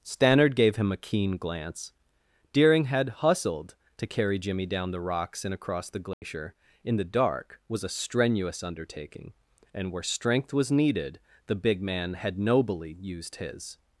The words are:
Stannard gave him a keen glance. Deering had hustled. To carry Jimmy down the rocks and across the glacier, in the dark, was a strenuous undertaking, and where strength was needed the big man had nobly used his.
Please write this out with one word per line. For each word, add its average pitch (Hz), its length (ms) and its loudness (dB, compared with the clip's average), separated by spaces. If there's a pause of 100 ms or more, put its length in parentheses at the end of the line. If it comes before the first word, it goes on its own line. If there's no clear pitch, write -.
Stannard 135 520 6
gave 113 220 4
him 101 140 2
a 92 60 -2
keen 98 400 -2
glance. 85 560 -8 (600)
Deering 156 320 8
had 135 240 0
hustled. 101 680 0 (220)
To 117 100 -6
carry 101 320 0
Jimmy 95 260 -2
down 92 240 -4
the 90 100 -4
rocks 87 460 -4
and 98 80 -4
across 90 380 -6
the 101 80 -6
glacier, 85 560 -10 (280)
in 120 120 0
the 101 100 0
dark, 95 540 -2 (100)
was 113 140 -4
a 92 60 -6
strenuous 113 760 0
undertaking, 80 680 -12 (420)
and 95 160 -4
where 87 100 -6
strength - 520 0
was 135 180 0
needed 127 480 2 (260)
the - 80 -2
big 98 300 0
man 90 320 -4
had 92 240 -4
nobly 101 540 2
used 90 420 -10
his. 71 420 -10 (240)